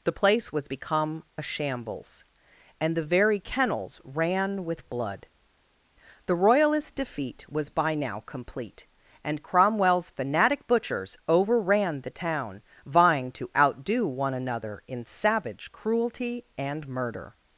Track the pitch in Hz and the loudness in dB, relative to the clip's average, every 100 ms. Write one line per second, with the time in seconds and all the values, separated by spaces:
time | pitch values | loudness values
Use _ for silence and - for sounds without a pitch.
0 | - - 202 226 - 151 - 135 - 156 | -2 2 4 4 0 -4 -6 -10 -2 0
1 | 156 160 - - - - 147 123 113 92 | 0 -4 -10 -10 -8 -4 -4 -4 -6 -8
2 | - - - _ _ - - _ 160 165 | -8 -10 -12 _ _ -20 -20 _ 0 0
3 | 151 175 208 208 - 262 247 120 95 - | 2 2 4 2 -4 -2 0 -2 -6 -12
4 | - 139 165 190 196 196 165 165 - 123 | -8 -4 -2 0 -2 -4 -6 -8 -6 -4
5 | 110 98 - _ _ _ _ _ _ _ | -4 -6 -14 _ _ _ _ _ _ _
6 | - - - 170 196 262 302 302 - - | -20 -12 -2 4 6 6 4 2 -2 -6
7 | 262 - 131 - - 147 143 - 156 156 | -6 -4 -6 -8 -6 -6 -2 -2 0 -2
8 | 131 101 - 131 120 - 110 - - _ | -4 -6 -10 -12 -10 -10 -10 -12 -20 _
9 | _ _ 147 151 - 180 202 220 185 180 | _ _ -6 -6 2 4 4 6 4 4
10 | 175 - 135 151 226 277 - 233 - 113 | 0 -6 -2 2 2 2 2 0 2 -4
11 | 95 - - 170 202 240 180 208 190 143 | -4 -8 2 2 4 2 4 2 2 -4
12 | 127 - 170 156 117 95 _ - - 156 | -8 -6 -4 -4 -6 -10 _ -20 2 6
13 | 175 147 127 - 120 - 143 123 139 240 | 6 4 -2 -8 -4 4 4 4 -2 0
14 | 190 127 135 127 127 117 107 101 - 123 | 0 0 -2 -2 -4 -4 -6 -10 -8 -8
15 | 117 - 208 220 131 98 - - 220 233 | -4 0 0 0 -4 -10 -16 -6 -2 0
16 | 233 - 240 240 _ - 139 151 139 127 | 0 -4 -6 -6 _ -6 -4 -4 -6 -4
17 | 123 110 - _ _ | -4 -4 -12 _ _